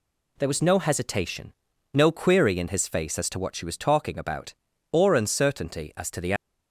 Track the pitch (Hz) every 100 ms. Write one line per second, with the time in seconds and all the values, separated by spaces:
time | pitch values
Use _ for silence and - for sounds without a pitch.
0 | _ _ _ _ 135 143 165 190 160 139
1 | - 107 87 - - _ _ _ _ 139
2 | 156 - - 190 123 90 87 98 - 87
3 | 80 - 87 92 92 - 82 - - 147
4 | - 80 80 73 - _ _ _ _ 156
5 | 196 147 107 - 143 - 80 - 76 -
6 | 85 - 87 98 _ _ _